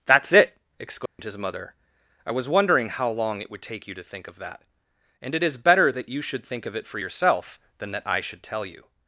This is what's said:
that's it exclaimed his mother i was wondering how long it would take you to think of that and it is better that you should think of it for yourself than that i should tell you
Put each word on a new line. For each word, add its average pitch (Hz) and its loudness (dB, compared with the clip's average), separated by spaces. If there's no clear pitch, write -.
that's 139 6
it - 8
exclaimed - -10
his 104 -8
mother 92 -8
i - -4
was 127 -2
wondering 165 4
how 120 -2
long 110 -2
it 104 -12
would 104 -12
take 107 -12
you 98 -12
to 90 -12
think 92 -14
of 92 -18
that 90 -12
and 131 -6
it 165 0
is 143 0
better 175 6
that 123 -6
you 135 -6
should 123 -6
think 120 -10
of 104 -6
it 110 -6
for 110 -10
yourself 98 0
than 101 -8
that 101 -8
i 95 0
should - -12
tell 110 -6
you 82 -14